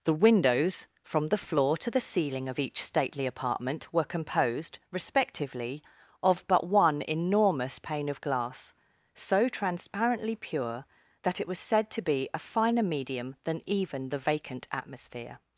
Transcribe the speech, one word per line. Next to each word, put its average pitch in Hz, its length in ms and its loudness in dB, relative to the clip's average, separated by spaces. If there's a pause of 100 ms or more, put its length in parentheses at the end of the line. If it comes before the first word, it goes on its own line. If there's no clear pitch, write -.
The 160 120 4
windows, 160 720 4 (160)
from 151 240 0
the 202 100 2
floor 147 400 2
to - 140 -4
the 254 100 0
ceiling 135 480 -2
of 127 80 -4
each - 240 -2
stately 139 460 0
apartment, 127 680 -4
were 165 220 0
composed, 151 640 -2 (100)
respectively, 139 960 -2 (400)
of 185 240 4
but - 180 4
one 175 380 4
enormous 170 720 2
pane 147 320 -4
of 143 100 -4
glass, 127 540 -4 (400)
so 202 340 2
transparently 220 880 -2
pure 127 500 -4 (380)
that 180 180 -2
it - 80 -4
was 180 100 -4
said 214 320 0
to - 100 -4
be 139 320 0
a - 60 -6
finer 233 440 2
medium 131 600 -2
than 160 240 -2
even 151 440 -2
the 143 80 -2
vacant 139 520 -4
atmosphere. 123 720 -10 (160)